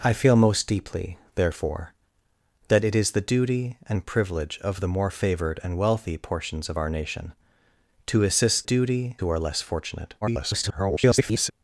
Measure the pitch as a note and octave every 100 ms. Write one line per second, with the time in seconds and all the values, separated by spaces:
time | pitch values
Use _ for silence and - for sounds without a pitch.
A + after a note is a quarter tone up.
0 | B2 A2 C3+ A#2 A2 G2+ - G2+ - F#2
1 | F2+ F2 _ - F2 - D2+ D2+ E2 _
2 | _ _ _ _ _ _ _ G#2+ G#2+ G#2+
3 | G2+ G#2 G2 B2+ B2+ B2 B2 - - G#2
4 | - A#2 F#2+ E2 D2 - - F#2 F#2 F#2
5 | G2 - G2+ F2 D#2+ D#2 F2+ F2 G#2+ A2+
6 | - D#2+ - E2+ - D#2+ D2+ D#2+ D#2 D#2+
7 | D2+ - D#2+ - _ _ _ _ _ _
8 | - A2+ G2+ - A2+ - - B2+ B2+ B2
9 | B2 - F2 E2 D#2+ D2+ - E2 - D#2+
10 | D#2+ - A2 A#2 - - - - G2 -
11 | B2+ A#2+ - A2 - _